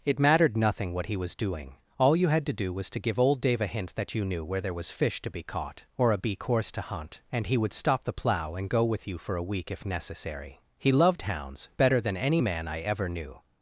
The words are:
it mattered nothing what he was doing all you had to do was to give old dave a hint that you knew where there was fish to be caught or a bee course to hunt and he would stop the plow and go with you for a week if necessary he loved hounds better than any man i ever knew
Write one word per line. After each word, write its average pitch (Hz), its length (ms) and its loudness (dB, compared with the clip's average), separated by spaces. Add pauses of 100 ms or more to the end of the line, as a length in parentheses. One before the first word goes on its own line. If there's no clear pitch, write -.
it 131 160 0
mattered 147 380 6
nothing 104 360 2
what 98 120 -2
he 107 120 -2
was 90 180 -2
doing 78 400 -4 (240)
all 139 160 6
you 175 140 2
had 156 180 4
to 143 60 -2
do 95 200 -2
was 95 160 -4
to - 100 -6
give 104 200 0
old 131 200 4
dave 120 220 2
a 104 60 2
hint 95 260 -4
that - 220 -4
you 107 100 2
knew 90 180 -2
where 92 180 -2
there 92 120 -4
was 85 160 -2
fish - 320 -2
to - 80 -6
be 85 140 -8
caught 73 400 -6 (120)
or 123 160 4
a 104 60 2
bee 101 200 -2
course 113 360 0
to - 80 -4
hunt 80 400 -10 (100)
and 110 180 -2
he 120 100 2
would 110 160 0
stop - 300 0
the 113 100 -4
plow 85 400 -2
and 95 160 -4
go 117 120 4
with 113 240 0
you 92 120 -6
for - 180 -4
a 87 60 -2
week 92 280 -4
if - 140 -8
necessary 78 800 -6 (160)
he 135 120 4
loved 170 320 4
hounds 71 540 -6
better 131 240 4
than 101 160 -2
any 139 240 0
man 85 300 0
i 80 140 -4
ever 104 260 -2
knew 82 320 -6 (220)